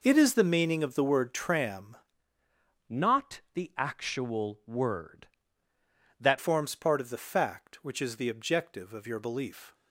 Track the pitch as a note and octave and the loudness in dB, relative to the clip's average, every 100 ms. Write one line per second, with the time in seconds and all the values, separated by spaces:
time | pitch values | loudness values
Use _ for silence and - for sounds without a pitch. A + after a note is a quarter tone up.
0 | B3 C#4+ C#4 - F3+ E3+ E3 D#3+ D3 C3+ | 6 6 6 6 4 4 2 0 0 0
1 | C#3 C#3+ B2 - - E3 A#2+ F#2+ G2+ A#2+ | 4 4 2 -4 -2 0 0 -6 -14 -20
2 | _ _ _ _ _ _ _ _ _ A#2+ | _ _ _ _ _ _ _ _ _ -2
3 | G3 C4+ - - _ - F3+ - C#3+ - | 2 2 0 -20 _ -8 -8 -4 -6 -4
4 | - - B2 A2+ G#2 G#2 - A#2 B2+ F#2 | -8 -6 -4 -4 -4 -8 -8 -2 -2 -2
5 | D#2+ - - _ _ _ _ _ _ _ | -8 -20 -20 _ _ _ _ _ _ _
6 | _ _ C3+ C3+ - D#3+ D3 - E3 C#3+ | _ _ 2 2 2 0 0 -2 0 0
7 | A#2+ A#2+ - F#3+ B2+ F2 _ - C#3+ - | -2 -10 -4 -2 -2 -4 _ -16 -12 -6
8 | C3 A2+ B2 A2+ - E3 D#3+ G2+ F#2 A2 | -6 -4 -6 -4 -2 -2 -2 -14 -12 -14
9 | G#2+ A2 A#2 A#2+ B2 - - _ _ | -10 -8 -6 -6 -8 -12 -20 _ _